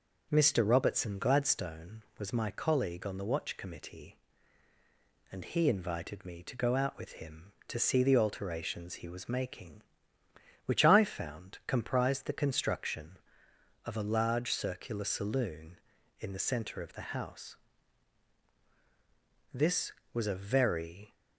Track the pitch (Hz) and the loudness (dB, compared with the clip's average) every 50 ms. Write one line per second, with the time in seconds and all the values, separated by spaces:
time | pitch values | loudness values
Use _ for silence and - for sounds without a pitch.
0 | _ _ _ _ _ _ 151 151 147 - - - 104 104 120 131 - 123 - - | _ _ _ _ _ _ 2 4 4 6 4 4 6 6 6 6 6 4 0 0
1 | - 107 101 98 - 120 135 143 135 - - - 95 82 80 80 82 90 110 110 | -2 -2 -4 0 2 4 4 4 4 0 -2 -2 -2 -6 -6 -8 -10 -12 -12 -14
2 | - _ _ - 107 - - 117 110 107 - - - 160 156 139 107 87 85 90 | -16 _ _ -8 -4 -2 0 0 0 0 -2 -2 0 2 2 2 2 0 -4 -4
3 | - 101 95 95 98 104 127 147 - - - - - 95 82 73 - - - 80 | -4 -4 -4 -2 -2 0 -2 -2 -2 -6 -10 -8 -8 -8 -8 -8 -10 -12 -12 -14
4 | 76 87 - _ _ _ _ _ _ _ _ _ _ _ _ _ _ _ _ _ | -16 -16 -18 _ _ _ _ _ _ _ _ _ _ _ _ _ _ _ _ _
5 | _ _ _ _ _ _ - 95 95 - - 165 170 147 110 95 85 87 85 85 | _ _ _ _ _ _ -10 -8 -8 -2 0 2 4 4 2 2 -2 -2 -4 -4
6 | 85 - 104 98 - 90 87 85 87 - - - - 120 123 135 139 139 - - | -4 -8 -10 -10 -10 -10 -10 -10 -12 -12 -4 0 0 2 2 2 0 -2 -4 -6
7 | 113 - - - 87 78 78 80 87 98 _ _ - - - 117 - - - 127 | -12 -12 -10 -12 -12 -12 -12 -14 -18 -20 _ _ -16 -8 -4 -2 0 2 4 4
8 | 127 135 135 123 110 107 - - 104 92 82 82 82 - - 85 85 87 - - | 6 6 6 6 6 4 0 -2 -4 -2 -2 -2 -4 -4 -6 -6 -8 -10 -10 -8
9 | - 85 87 90 - - 120 127 131 127 - - 92 82 - 104 - _ _ _ | -8 -8 -8 -8 -4 -4 -2 -2 -2 -4 -6 -14 -14 -16 -16 -20 -20 _ _ _
10 | _ _ _ _ _ _ _ - - - - _ _ - 127 - - 156 185 214 | _ _ _ _ _ _ _ -20 -20 -20 -20 _ _ 0 2 6 8 10 10 10
11 | 208 - - - 85 76 76 80 92 95 - - _ - - 123 104 - - 127 | 8 4 0 -6 -6 -6 -6 -10 -14 -14 -16 -12 _ 0 0 0 0 2 2 2
12 | 123 131 139 - - - - - 147 143 131 - - - 95 - - - - - | 4 2 0 -2 -4 -6 -2 0 0 0 0 0 0 0 -2 -2 -4 -6 -6 -6
13 | 76 80 95 - _ _ _ - - _ _ _ _ _ _ _ _ 113 104 110 | -10 -12 -16 -20 _ _ _ -20 -20 _ _ _ _ _ _ _ _ -6 -4 -2
14 | 104 104 110 113 113 117 117 120 123 - - - - 98 90 - - - 110 101 | 0 2 2 2 4 2 2 0 0 -2 -4 -2 -2 -4 -4 -4 -6 -6 -6 -4
15 | 101 - - - 107 104 113 135 120 92 78 78 80 82 87 - _ _ _ _ | -2 -4 -2 -2 -2 0 0 0 0 -2 -4 -8 -12 -14 -16 -18 _ _ _ _
16 | _ _ _ _ - 98 98 95 - - 131 117 110 - - 95 85 - - - | _ _ _ _ -8 -6 -4 -4 -2 -2 0 -2 -2 -4 -6 -8 -8 -8 -8 -10
17 | - - - 131 104 78 - - - - - _ _ _ _ _ _ _ _ _ | -10 -6 -6 -6 -6 -6 -10 -14 -16 -16 -18 _ _ _ _ _ _ _ _ _
18 | _ _ _ _ _ _ _ _ _ _ _ _ _ _ _ _ _ _ _ _ | _ _ _ _ _ _ _ _ _ _ _ _ _ _ _ _ _ _ _ _
19 | _ _ _ _ _ _ _ _ _ _ - 123 143 175 - - - - - _ | _ _ _ _ _ _ _ _ _ _ 0 2 2 2 2 0 -4 -6 -10 _
20 | _ _ - 120 107 104 92 95 98 98 123 135 127 110 87 82 82 82 87 98 | _ _ -4 -2 0 0 -2 -4 -2 2 4 4 6 4 2 0 -2 -6 -10 -14
21 | 104 - _ _ _ _ _ | -18 -20 _ _ _ _ _